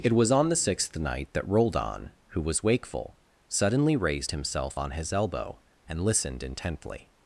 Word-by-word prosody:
It 120 - +4
was 115 +1 +6
on 145 +4 +6
the 170 - +2
sixth 100 - +2
night 70 -3 -4
that - - -3
Roldan, 110 +3 +1 0.2
who - - -4
was 80 +1 0
wakeful, 115 +3 -1 0.3
suddenly 140 +9 +3
raised 70 - -1
himself 70 -2 -4
on 70 0 -4
his 80 +4 -6
elbow 105 +2 -3 0.3
and 85 +3 -5
listened 70 - +2
intently. 65 0 -8
95 Hz, 165 wpm, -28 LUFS, 70-115 Hz, 0.3 s, was